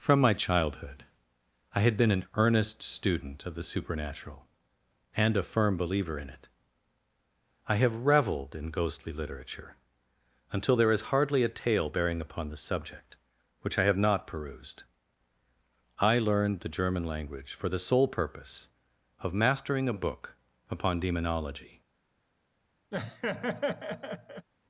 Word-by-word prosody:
From 145 -2 +6
my 125 -5 +7
childhood 90 -7 0 0.7
I 100 - +3
had 115 +1 +5
been 115 +1 +5
an 95 -3 +2
earnest 110 0 +3
student 75 -8 -2
of 90 - -6
the 85 - -7
supernatural, 75 -3 -5 0.7
and 110 0 +3
a 100 - +2
firm 105 -1 +1
believer 90 -2 -1
in 70 -1 -8
it. - - -18 1.2
I 110 - +2
have 120 +2 +2
reveled 105 - +3
in 80 +1 -7
ghostly 80 0 -3
literature 75 -4 -9 0.8
until 100 +6 +3
there 115 -2 +5
is 110 +4 0
hardly 140 -1 +4
a 115 - -1
tale 105 -10 +1
bearing 85 +1 0
upon 80 0 -7
the 75 - -10
subject - - -6 0.4
which - - -4
I 95 - +5
have 100 -1 +4
not 105 -2 +3
perused. 75 -4 -11 1.1
I 110 +4 +5
learned 105 -4 +1
the 80 - -6
German 90 -1 0
language 75 -4 -7
for - - -4
the 95 - -2
sole 125 +9 +4
purpose - - -6 0.5
of 95 -1 -4
mastering 130 +4 +2
a 100 -5 -3
book - - -5 0.4
upon 90 -3 -1
demonology. 85 -5 -3
95 Hz, 130 wpm, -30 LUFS, 80-110 Hz, 1.2 s, my